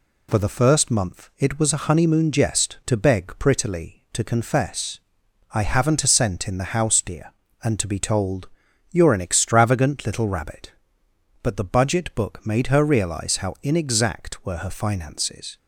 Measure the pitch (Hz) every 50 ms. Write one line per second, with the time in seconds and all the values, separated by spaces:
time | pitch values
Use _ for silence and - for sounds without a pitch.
0 | _ _ _ _ _ - 113 107 95 101 - - 123 123 151 151 - - 120 104
1 | 92 90 - - - _ _ _ 139 135 139 147 156 143 156 143 - - 151 147
2 | 170 165 156 160 160 156 131 147 120 - - - - - - - _ - 131 104
3 | 98 147 123 95 85 - - - - 143 131 - - 110 92 85 80 82 - _
4 | _ _ - - 107 - 117 117 110 - - 143 110 - - - - - - -
5 | _ _ _ _ _ _ _ _ _ _ - 110 107 - - 127 131 151 156 -
6 | - 127 - - 131 104 87 - - - 92 92 92 - - 113 110 110 - -
7 | - 95 87 78 - - _ _ _ _ _ _ - 117 110 92 - 98 101 95
8 | - - 113 107 98 92 95 92 90 - - _ _ _ _ _ _ _ - 170
9 | 170 156 113 92 90 - - - - - 113 113 117 110 - 113 131 135 143 -
10 | - 110 95 - 113 104 95 85 78 - - - - - _ _ _ _ _ _
11 | _ _ _ _ _ _ _ _ - 127 107 - 101 - - 123 135 135 - 180
12 | 165 - _ - 104 92 - - _ 110 107 113 127 - 135 147 151 151 151 113
13 | 95 85 80 78 - - - - - 92 - - - 139 156 170 156 135 117 107
14 | 120 104 76 - - - - - - 98 90 82 90 92 - - - 107 104 92
15 | 80 73 76 - - - - - - - - _ _